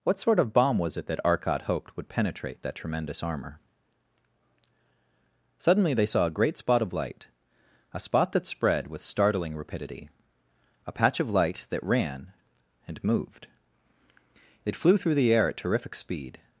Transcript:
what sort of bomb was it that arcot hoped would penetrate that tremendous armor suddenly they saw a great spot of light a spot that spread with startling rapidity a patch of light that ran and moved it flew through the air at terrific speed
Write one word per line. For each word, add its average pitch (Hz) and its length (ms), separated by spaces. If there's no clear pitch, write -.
what 196 140
sort 214 220
of 123 140
bomb 127 260
was 85 180
it 82 80
that 80 180
arcot 85 400
hoped - 320
would 80 140
penetrate - 540
that - 100
tremendous 80 480
armor 76 380
suddenly 180 340
they 107 140
saw 95 180
a 85 60
great 107 260
spot 120 240
of 92 120
light 73 340
a 95 60
spot 151 320
that - 160
spread 80 400
with 78 160
startling 95 520
rapidity 73 540
a - 40
patch - 280
of 143 100
light 90 400
that - 140
ran 90 500
and 80 160
moved 101 420
it 104 100
flew 190 220
through 160 180
the 123 180
air 104 160
at - 80
terrific 101 360
speed 69 480